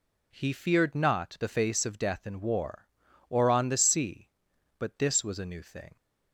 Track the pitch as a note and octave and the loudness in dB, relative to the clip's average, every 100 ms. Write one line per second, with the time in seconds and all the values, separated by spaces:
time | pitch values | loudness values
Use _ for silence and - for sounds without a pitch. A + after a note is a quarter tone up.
0 | _ _ _ - C3+ C#3 F3 E3+ D#3+ D3 | _ _ _ -6 -6 -4 2 4 4 2
1 | D#3 G#2 E2+ - A2+ - A2 A2+ A2+ G#2 | 2 0 -4 -6 -4 0 0 0 -4 -2
2 | G#2 F#2 G#2+ G2 G#2+ A2 D2+ - _ _ | -4 -4 -8 -6 -2 -2 -4 -10 _ _
3 | _ _ _ A#2+ B2 A#2+ B2+ C3 - E3 | _ _ _ 2 4 4 2 2 2 2
4 | A2+ - - _ _ _ _ _ A2+ _ | -2 -8 -20 _ _ _ _ _ -8 _
5 | C#3+ - G#2+ G2 F2+ F2 - F2 D#2+ - | 0 0 -2 -8 -8 -10 -12 -16 -18 -20
6 | _ _ _ | _ _ _